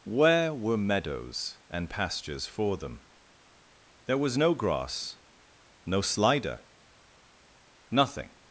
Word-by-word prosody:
Where 160 Hz, +7 st, +5 dB
were 115 Hz, -5 st, -1 dB
meadows 95 Hz, -11 st, -3 dB
and 85 Hz, 0 st, -6 dB
pastures 70 Hz, -2 st, -4 dB
for 105 Hz, -3 st, -2 dB
them? -, -, -11 dB, 1.0 s
There 130 Hz, +1 st, +1 dB
was 140 Hz, -2 st, 0 dB
no 160 Hz, +4 st, +5 dB
grass, 65 Hz, -, -3 dB, 0.7 s
no 95 Hz, +3 st, +1 dB
slider -, -, +2 dB, 1.3 s
nothing! -, -, +2 dB
105 Hz, 100 wpm, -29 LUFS, 85-140 Hz, 1.3 s, Where